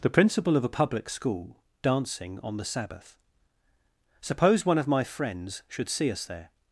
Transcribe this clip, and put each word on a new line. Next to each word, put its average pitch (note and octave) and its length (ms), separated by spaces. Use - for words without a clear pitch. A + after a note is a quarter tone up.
"The B2 80
principal F3 480
of B2 60
a A#2+ 60
public - 420
school F2+ 520
dancing B2 600
on G#2+ 140
the G#2 60
Sabbath. G2 540
Suppose F3+ 420
one E3+ 140
of C#3+ 100
my C3+ 160
friends F#2+ 640
should - 220
see C#3+ 220
us - 140
there." E2 240